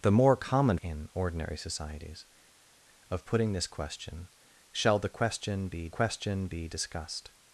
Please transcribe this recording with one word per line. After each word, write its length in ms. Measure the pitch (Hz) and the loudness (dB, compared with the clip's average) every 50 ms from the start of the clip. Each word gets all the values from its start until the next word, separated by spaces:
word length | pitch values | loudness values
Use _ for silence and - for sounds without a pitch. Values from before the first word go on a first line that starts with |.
The 100 | - 104 | 6 6
more 240 | 101 117 131 135 131 | 6 8 8 8 6
common 420 | - - - 127 135 143 123 95 82 | 6 2 0 2 4 6 4 4 2
in 280 | - 87 78 76 78 - _ | 0 -4 -6 -6 -8 -6 _
ordinary 420 | 90 92 90 85 82 80 82 82 | -2 -2 0 -2 -4 -4 -4 -6
societies, 680 | - - 85 - - 78 78 78 78 78 80 85 - - _ _ _ _ _ _ _ _ _ _ _ _ _ _ _ _ _ | -8 -6 -8 -8 -6 -8 -8 -10 -10 -12 -14 -14 -16 -18 _ _ _ _ _ _ _ _ _ _ _ _ _ _ _ _ _
of 160 | 95 90 - | -6 -6 -2
putting 260 | - 117 113 113 107 | 0 2 2 2 2
this 160 | 98 90 - | 0 -2 -4
question, 600 | - - - 76 73 - - - - - 80 90 - _ _ _ _ _ _ _ _ | -6 -6 -8 -8 -8 -8 -12 -12 -12 -12 -12 -14 -14 _ _ _ _ _ _ _ _
"Shall 280 | - - - 117 104 104 | -6 2 4 4 4 4
the 100 | 101 92 | 2 -2
question 600 | - - 120 110 - - - 110 101 95 95 92 | -2 0 -2 -2 0 -4 -4 -4 -2 -2 -2 -4
be 200 | - 85 82 | -6 -6 -8
question 600 | 82 - - 117 107 - - - 104 98 95 95 | -8 -2 0 0 0 0 -4 -4 -2 -2 -2 -2
be 200 | 87 82 85 82 | -4 -4 -6 -6
discussed?" 640 | 80 - 80 - - - 85 76 - - - - - _ _ _ _ | -6 -6 -8 -8 -6 -8 -10 -8 -8 -12 -12 -12 -16 _ _ _ _